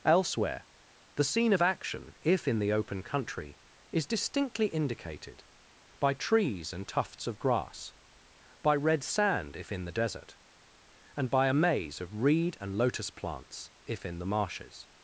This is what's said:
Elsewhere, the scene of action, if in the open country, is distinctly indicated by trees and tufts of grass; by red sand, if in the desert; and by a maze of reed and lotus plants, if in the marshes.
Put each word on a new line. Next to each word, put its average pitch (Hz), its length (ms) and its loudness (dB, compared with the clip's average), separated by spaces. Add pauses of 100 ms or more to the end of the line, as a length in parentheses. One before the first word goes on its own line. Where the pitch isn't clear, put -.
Elsewhere, 123 600 2 (500)
the 147 80 2
scene 226 300 2
of 180 80 4
action, - 600 -2
if 165 260 2
in 117 120 2
the 101 120 2
open 104 300 0
country, 85 560 -6 (340)
is 165 140 0
distinctly 233 600 -2
indicated 120 760 -4 (540)
by 139 160 2
trees 139 580 0
and 92 160 -6
tufts - 380 -4
of 113 120 -4
grass; - 540 -2 (720)
by 151 140 4
red 147 280 2
sand, 107 520 0
if 87 160 -8
in 92 120 -4
the 87 80 -6
desert; - 440 -2 (800)
and 131 140 0
by 135 180 4
a 131 60 4
maze 139 460 2
of 104 220 -6
reed 165 380 4
and 98 160 -4
lotus 123 340 2
plants, - 600 -8 (160)
if 113 200 -6
in 87 120 -6
the 87 80 -6
marshes. 98 640 -4 (160)